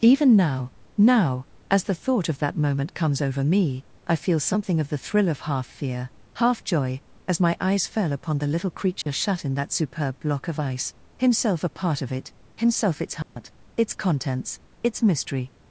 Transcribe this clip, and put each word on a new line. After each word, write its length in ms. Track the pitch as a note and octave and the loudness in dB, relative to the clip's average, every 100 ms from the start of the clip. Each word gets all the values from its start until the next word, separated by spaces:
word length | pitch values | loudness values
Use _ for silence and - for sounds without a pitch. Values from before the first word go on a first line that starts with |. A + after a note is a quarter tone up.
Even 320 | A3+ C4+ C#4 | 6 6 6
now 360 | G#3+ E3+ C3+ B2+ - - - | 6 4 0 -6 -12 -8 2
now, 480 | A3 B3 D#3 B2+ - - - | 4 6 2 0 -6 -20 0
as 140 | G3 | 0
the 120 | - | 2
thought 320 | F3+ - B3+ E3 | -4 0 0 0
of 120 | C#3+ | -2
that 180 | C#3+ - | -2 0
moment 380 | D3 C#3 C#3 | 0 0 -4
comes 260 | - D#3 C#3 | -2 -2 0
over 220 | C#3 C3+ | -2 0
me, 420 | C#3 G3 E3 C3 - - - | 2 2 2 -2 -10 -12 -2
I 80 | |
feel 240 | E3 - D#3+ | -2 2 0
something 400 | - G#3 G3+ D#3+ | 0 -2 0 -2
of 100 | D3 | 0
the 80 | D3 | -4
thrill 320 | - G#3 F#3+ | 0 0 2
of 120 | C#3+ | -2
half 260 | - C3+ B2+ | -2 -4 -4
fear, 420 | - C3+ B2 B2+ - - | -6 -6 -4 -8 -12 -20
half 280 | - A#3+ A#3+ | 0 0 0
joy, 380 | - D#3 C3 B2+ - - - | -2 0 0 -4 -10 -12 -6
as 120 | F3 | 0
my 160 | F3 E3+ | 2 2
eyes 240 | F#3+ G3 | 0 0
fell 260 | - - E3+ | -2 -2 -2
upon 280 | C#3+ - D3 | -2 -2 -2
the 80 | C#3+ | 0
little 240 | E3 F#3 | -2 -4
creature 400 | - F#3+ F#3 D3+ | -2 -4 -2 -6
shut 340 | C#3 - F3+ | -4 -2 -2
in 80 | C#3 | -2
that 160 | C3+ C#3 | -4 -4
superb 480 | - D#3 - C#3 C3 | -4 -4 -2 -4 -4
block 280 | D#3 C#3 - | -4 -2 -4
of 120 | D3 | -4
ice, 360 | C#3+ B2+ - - - - | -4 -4 -8 -12 -20 -2
himself 440 | B3+ A3+ A3+ E3+ | 0 2 0 0
a 60 | F3+ | -2
part 320 | - F3+ D3 | -2 -2 -2
of 100 | B2+ | -4
it, 220 | C3 - - - | -6 -8 -20 -20
himself 440 | - A#3 - G3+ D3+ | -2 0 2 -2 -2
its 160 | E3 | -6
heart, 360 | - - - - - - - | -8 -10 -12 -18 -20 -10 -4
its 160 | A3+ | -2
contents, 680 | - F#3+ C#3+ C3 B2+ - - - - | -2 -2 0 -2 -4 -6 -12 -18 -6
its 200 | A#3+ - | -4 2
mystery. 480 | A3 D3 - C3+ B2+ _ - | 2 2 -2 -6 -6 _ -20